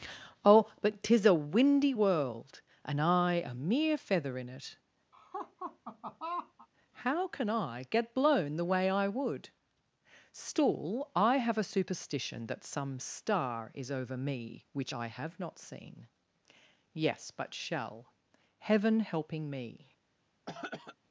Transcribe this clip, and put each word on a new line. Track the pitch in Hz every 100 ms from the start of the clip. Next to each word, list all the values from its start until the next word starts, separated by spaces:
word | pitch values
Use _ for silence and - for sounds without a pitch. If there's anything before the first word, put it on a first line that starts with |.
| - - - -
Oh, | 208 214 214 -
but | 214 -
'tis | - 226
a | 202
windy | 165 147 185 277 285 277
world, | 247 202 170 131 113 131 - _ _
and | - 143
I | 160 180 175
a | 175 135
mere | 123 151 254 311
feather | 302 - 185 135 127
in | 123
it: | 131 - - _ _ _ - - 392 - _ 277 - - 233 226 - 330 349 - _ - _ _ -
how | 247 311 370
can | - 214
I | 220 143 120 131
get | 220 233
blown | - 285 262 143
the | 151
way | 175 185 190
I | 196 196
would? | 214 269 131 - _ _ _ _ _ _ - _
Still | - - - 277 147 143 233 285 170
I | 214 269
have | 233 220
a |
superstition | 202 196 185 185 - 139 - 117 113
that | 123
some | - 151 139 131
star | - - - 196 131 117 113
is | - 127
over | 135 123 127
me | 139 131 113 - _
which | 143 127
I | 127 117
have | 110 156 175
not | 170 -
seen | - - - - 117 _ _ _ _ - _ _ _
yes, | 160 156 - -
but | - -
shall, | - - 156 113 113 123 _ _ _ _ _
Heaven | - 214 220 220
helping | 202 165 151 160 151
me. | 139 117 - - _ _ _ _ _ - - - - - - _